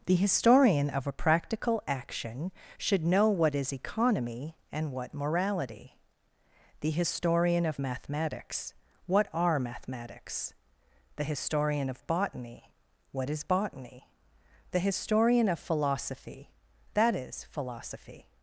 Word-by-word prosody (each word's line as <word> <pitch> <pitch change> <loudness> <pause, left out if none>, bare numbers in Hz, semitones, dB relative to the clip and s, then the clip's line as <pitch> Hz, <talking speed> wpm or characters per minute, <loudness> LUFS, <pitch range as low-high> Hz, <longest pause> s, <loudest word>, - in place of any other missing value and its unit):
The 185 - +6
historian 200 - +6
of 135 -2 -3
a 140 - -1
practical 215 - +1
action 135 +3 -4 0.3
should 195 -6 +1
know 195 +6 +5
what 165 -8 +3
is 140 -1 -1
economy 145 - -1
and 155 -1 -3
what 125 -1 -6
morality; 150 - -2 0.8
the 155 - 0
historian 170 +1 +2
of 155 -3 -2
mathematics, 140 +4 -4 0.3
what 205 +3 +3
are 165 -1 +2
mathematics; 120 -1 -6 0.6
the 150 - -2
historian 150 -1 0
of 130 - -10
botany, 165 -9 -3 0.4
what 130 0 -3
is 150 0 -3
botany; 135 - -3 0.6
the 180 - +2
historian 220 +4 +3
of 175 -3 0
philosophy, 145 -5 -3 0.5
that 230 +2 +5
is 130 -8 -6
philosophy. 125 -6 -9
155 Hz, 115 wpm, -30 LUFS, 135-185 Hz, 0.8 s, The